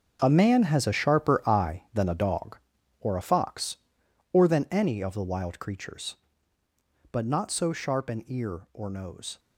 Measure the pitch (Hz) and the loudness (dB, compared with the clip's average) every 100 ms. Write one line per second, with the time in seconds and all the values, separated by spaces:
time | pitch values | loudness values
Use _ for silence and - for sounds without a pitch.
0 | _ _ 131 156 220 247 185 151 110 101 | _ _ 4 6 6 4 4 2 2 0
1 | - 151 151 135 - 107 85 82 _ 113 | 2 2 4 2 4 2 2 -6 _ -2
2 | 92 85 101 87 - - _ _ _ _ | -2 0 -2 -2 -6 -18 _ _ _ _
3 | 113 92 - 180 - - - - _ _ | -4 -4 0 0 0 -8 -12 -12 _ _
4 | _ _ _ 185 175 156 - 185 196 104 | _ _ _ 4 6 4 0 0 0 -2
5 | 95 104 92 92 87 - - 98 - - | -4 -4 -4 -4 -4 -8 -10 -10 -12 -12
6 | - - _ _ _ _ _ _ _ _ | -14 -14 _ _ _ _ _ _ _ _
7 | _ 123 113 151 214 - 170 160 - 135 | _ -4 -2 -2 -2 -4 -2 -4 -4 -4
8 | 131 113 - 127 113 95 98 - 101 95 | -4 -10 -8 -6 -6 -6 -12 -10 -8 -8
9 | 92 78 - - _ | -10 -12 -14 -14 _